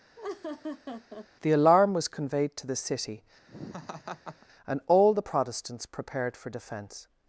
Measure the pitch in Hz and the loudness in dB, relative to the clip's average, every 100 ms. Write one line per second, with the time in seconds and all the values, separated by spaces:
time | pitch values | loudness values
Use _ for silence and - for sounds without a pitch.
0 | _ - 415 349 320 294 311 285 - 233 | _ -14 -12 -10 -10 -10 -10 -10 -12 -14
1 | _ - - _ 156 151 156 175 202 185 | _ -18 -18 _ 2 6 8 8 6 2
2 | - - 139 147 143 - 131 131 - 135 | -4 -6 -4 -2 -2 -4 -8 -6 -4 -6
3 | - 107 _ _ _ - - 175 - 160 | -6 -12 _ _ _ -14 -14 -12 -14 -14
4 | - 175 - - _ _ - 135 - 180 | -12 -12 -14 -18 _ _ -6 -6 4 6
5 | 208 208 - 143 123 113 - 120 - - | 6 4 -2 -2 -2 -6 -10 -12 -10 -12
6 | 131 139 123 - 131 117 - 107 101 - | -8 -4 -4 -6 -12 -12 -10 -12 -12 -18
7 | - _ | -20 _